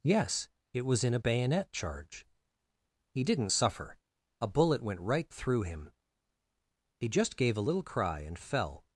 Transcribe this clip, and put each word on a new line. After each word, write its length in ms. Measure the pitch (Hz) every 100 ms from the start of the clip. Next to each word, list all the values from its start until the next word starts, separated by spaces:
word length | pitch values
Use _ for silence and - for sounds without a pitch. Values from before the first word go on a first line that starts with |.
'Yes. 460 | 139 214 110 - - _ _
It 120 | 123
was 180 | 131 127
in 100 | 127
a 60 | 120
bayonet 560 | 117 117 127 123 -
charge. 540 | - 82 73 78 - - _ _ _ _ _ _ _ _
He 140 | 131
didn't 260 | 131 226 107
suffer. 480 | - 117 - 78 - _ _ _ _
A 60 | 110
bullet 360 | 139 165 131
went 160 | 113 92
right 280 | 92 147 160
through 340 | - - 123
him. 300 | 92 82 73 _ _ _ _ _ _ _ _ _ _ _
He 100 | 120
just 280 | 170 226 -
gave 200 | 123 107
a 40 |
little 220 | 104 185
cry 380 | - 127 92 76
and 160 | 76 85
fell.' 480 | - 139 82 73 _